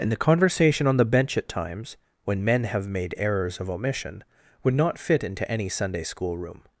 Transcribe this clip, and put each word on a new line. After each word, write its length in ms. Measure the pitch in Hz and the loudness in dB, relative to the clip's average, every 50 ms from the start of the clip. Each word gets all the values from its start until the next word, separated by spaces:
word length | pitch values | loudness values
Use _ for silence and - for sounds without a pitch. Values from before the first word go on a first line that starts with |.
And 100 | - 110 | 0 -2
the 160 | 110 - - | -2 2 4
conversation 600 | 156 160 170 185 180 - - 170 156 147 - 147 | 4 4 6 4 2 4 4 4 4 4 4 2
on 100 | 135 135 | 4 4
the 80 | 127 120 | 4 4
bench 320 | 113 123 127 131 135 - | 4 4 2 2 2 -2
at 100 | 113 - | -4 -4
times, 480 | - - - 85 85 85 101 113 - - _ _ _ _ _ _ | -4 -6 -6 -6 -6 -8 -10 -12 -12 -16 _ _ _ _ _ _
when 180 | - 101 98 98 | -2 -2 0 2
men 200 | 113 120 123 117 | 2 2 2 0
have 240 | 104 113 104 98 | 0 -2 -2 -2
made 260 | 101 98 92 90 85 - - | -2 -4 -4 -4 -4 -4 -2
errors 400 | 101 107 104 95 92 90 90 - | -2 0 0 0 -2 -2 -4 -6
of 100 | 92 92 | -6 -6
omission, 540 | 90 92 113 135 131 - - 71 85 - - _ _ _ _ _ _ _ _ | -4 -2 -2 -4 -4 -4 -8 -10 -12 -14 -18 _ _ _ _ _ _ _ _
would 100 | 131 127 | 2 4
not 240 | 135 156 170 - | 4 2 0 0
fit 260 | - - - 165 139 - | -4 2 2 2 2 2
into 260 | 92 95 - - - | -4 -4 -6 -4 -4
any 200 | 113 110 101 92 | -2 -4 -4 -4
Sunday 340 | - - 104 95 92 87 - | -2 -2 -2 -2 -2 -4 -6
school 360 | - - - 92 90 85 87 | -8 -6 -4 -4 -4 -4 -6
room. 240 | 87 82 - - _ _ _ _ | -8 -10 -12 -16 _ _ _ _